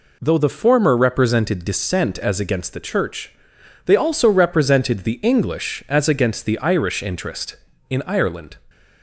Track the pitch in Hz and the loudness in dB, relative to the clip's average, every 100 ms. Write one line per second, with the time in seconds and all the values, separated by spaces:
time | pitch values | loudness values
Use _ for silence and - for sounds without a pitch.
0 | _ _ 131 160 143 - 226 254 190 120 | _ _ 0 2 0 2 2 4 4 4
1 | 127 135 123 117 107 95 90 - - 185 | 2 2 2 2 0 -2 -4 -6 -2 -2
2 | 131 92 101 98 95 95 - - - 208 | -2 -2 -4 -4 -4 -4 -6 -12 -4 -4
3 | 131 - - _ _ _ - - - 190 | -4 -8 -16 _ _ _ -20 -10 2 2
4 | 294 302 226 185 175 170 135 135 131 104 | 2 2 2 4 4 2 4 2 2 -2
5 | 101 120 220 262 104 80 - - - 147 | -2 -2 0 2 0 -4 -8 -10 -4 -2
6 | 143 135 120 - - 110 147 180 95 - | 0 0 0 -2 -4 -2 0 0 -2 -4
7 | 98 90 85 - - - _ _ _ 131 | -6 -8 -8 -10 -14 -16 _ _ _ -6
8 | 160 202 101 85 78 - _ _ _ _ | -2 -2 -2 -4 -14 -20 _ _ _ _